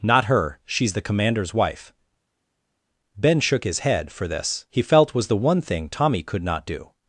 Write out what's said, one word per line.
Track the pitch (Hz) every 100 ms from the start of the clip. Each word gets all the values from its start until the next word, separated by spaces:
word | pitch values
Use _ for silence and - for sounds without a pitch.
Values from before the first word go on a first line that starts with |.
"Not | 107 127
her, | 110 127 78 -
she's | - - 120
the | 92
Commander's | - 104 107 113 90
wife." | 110 92 76 - _ _ _ _ _ _ _ _ _ _ _ _ 101
Ben | 135 165
shook | - 131
his | 101 85
head, | 139 95 78
for | - 90
this, | 80 - - -
he | -
felt, | - 156 151
was | 123 107
the | 104
one | 131 180
thing | - 85 78
Tommy | - 147 101
could | 76 98
not | 87 80 -
do. | 76 - _